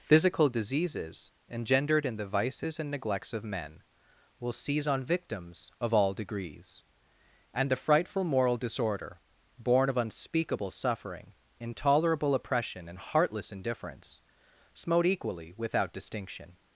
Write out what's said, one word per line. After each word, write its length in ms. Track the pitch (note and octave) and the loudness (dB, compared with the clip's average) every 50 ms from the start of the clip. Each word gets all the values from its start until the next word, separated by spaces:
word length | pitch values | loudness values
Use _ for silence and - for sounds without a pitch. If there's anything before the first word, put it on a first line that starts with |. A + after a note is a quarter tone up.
Physical 480 | _ - D3+ D#3+ D#3+ F3+ - - D#3 C#3 | _ 8 6 8 8 4 4 4 2 4
diseases, 800 | A#2 A#2 G#2+ G#2+ C3 D3 F3 E3 - F#2+ E2 D#2+ - - - - _ _ _ _ | 4 0 -2 0 0 -2 -2 -2 -4 -6 -6 -6 -6 -8 -8 -8 _ _ _ _
engendered 560 | A#2+ A#2 A#2 A2 C3 C3+ C#3+ C#3+ D#3 D3+ C#3 | -8 -6 2 2 2 2 4 2 2 2 2
in 120 | B2+ A2+ | 0 -4
the 80 | G#2 G#2 | -4 -4
vices 560 | G2 G2+ G2+ G#2+ C3 - - - E3 D#3+ - | 0 0 0 0 0 -2 -2 -4 -4 -4 -4
and 100 | D3+ D3 | -6 -6
neglects 400 | C#3+ B2+ - A2 G2 G2 - - | -6 -4 -2 -2 -2 -2 -2 -4
of 140 | - A2 G#2 | -6 -6 -4
men, 360 | G#2+ G2+ F2 D2+ D2+ D#2 - _ _ _ _ _ _ _ _ _ _ _ _ | -4 -4 -6 -6 -8 -12 -18 _ _ _ _ _ _ _ _ _ _ _ _
will 100 | A#2+ A#2+ | -6 -4
seize 340 | A#2 - - - C#3+ D3+ C#3+ | -4 -4 -2 -2 -2 0 0
on 200 | D3 C#3 C3 B2+ | 0 0 -2 0
victims 680 | C3 E3+ F3+ _ - G#2+ F#2 F2 F2 E2+ - - - _ _ | 0 -2 -2 _ -6 -6 -6 -6 -10 -10 -10 -12 -12 _ _
of 140 | A#2+ A2+ A2+ | 0 4 4
all 220 | G#2+ G2 G2 G2 | 6 4 4 2
degrees; 680 | G#2+ A2 - G#2+ G2+ F#2 E2 D2+ E2+ F2+ - - - _ _ _ _ _ _ _ _ _ _ _ _ _ _ - | -2 -6 -4 -4 -4 -4 -6 -8 -10 -8 -10 -10 -10 _ _ _ _ _ _ _ _ _ _ _ _ _ _ -2
and 160 | - C3+ C3+ | -2 0 0
the 60 | B2+ | 0
frightful 480 | - - - D3 D#3 F3+ - - G3 F#3 | -2 4 4 4 4 4 0 -2 -2 0
moral 340 | E3+ C#3+ C3 B2+ B2 B2 | 2 2 4 4 4 2
disorder, 640 | A#2+ B2+ A#2 - - A#2+ A2 G#2 G2 - D#2 F#2 - _ _ _ _ _ _ _ - | 0 -2 -2 0 0 0 0 0 -2 -6 -12 -14 -16 _ _ _ _ _ _ _ -6
born 300 | A2 B2 A#2+ B2+ C3+ C3+ | 2 4 4 4 4 4
of 80 | B2 | 2
unspeakable 760 | B2 A#2 A2+ - - - - - E3 D#3+ - C3+ G2+ G#2 F#2 | 0 0 0 -2 -4 -4 0 0 0 0 0 -2 -2 -2 -4
suffering, 600 | - - - B2+ A#2 - - G2+ F2+ E2 - G2 - _ _ _ _ _ | -2 0 0 0 0 -2 -6 -10 -10 -10 -12 -18 -20 _ _ _ _ _
intolerable 760 | A#2 A#2 A#2 - - C#3+ C#3+ D3+ E3 E3 E3 C#3+ D#3 C#3+ C#3 | -8 -8 -8 0 2 4 4 4 4 2 0 2 2 2 2
oppression, 560 | B2 - - C3 A#2+ A#2 - - F#2 E2+ E2 | 0 0 0 -2 -2 -2 -4 -10 -10 -10 -12
and 80 | F2 | -12
heartless 540 | F#2+ - - - D3+ F3 - G#2+ G#2+ F#2+ - | -12 -14 0 2 2 2 2 0 -4 -4 -4
indifference, 720 | G#2 F#2+ F#2 A2+ B2 - - E2 C#2 - - - - - _ _ _ _ _ _ _ _ _ _ _ | -6 -4 -4 -4 -4 -4 -6 -10 -10 -12 -16 -16 -16 -18 _ _ _ _ _ _ _ _ _ _ _
smote 320 | - - E3+ E3+ E3+ E3+ | -8 -2 2 2 4 4
equally 480 | F3+ G3 - - A2 F#2+ E2+ E2 D#2+ F#2 | 2 0 0 -2 -6 -4 -6 -10 -12 -6
without 380 | G#2+ A2+ A2 - A2+ G2 F#2 - | -6 -4 0 2 0 0 0 -2
distinction. 640 | F#2+ - - - G#2 G2 - - - - - F2+ _ _ _ _ | -8 -8 -6 -6 -6 -6 -8 -12 -14 -14 -16 -18 _ _ _ _